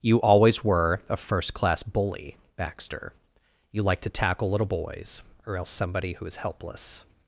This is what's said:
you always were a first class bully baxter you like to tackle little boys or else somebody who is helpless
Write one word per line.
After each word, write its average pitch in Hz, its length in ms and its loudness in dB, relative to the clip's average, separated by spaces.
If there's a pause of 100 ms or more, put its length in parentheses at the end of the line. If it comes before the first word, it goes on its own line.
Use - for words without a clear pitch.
you 113 160 4
always 110 460 6
were 87 460 2
a 113 80 -2
first - 360 -2
class 87 300 0
bully 101 540 -4 (200)
baxter - 560 -8 (580)
you 107 120 -2
like 95 180 2
to - 80 -4
tackle 95 400 0
little 104 180 0
boys 92 560 -6 (220)
or 98 120 -6
else 90 120 -6
somebody 92 440 -2
who 90 120 -10
is 90 120 -6
helpless - 680 -6 (240)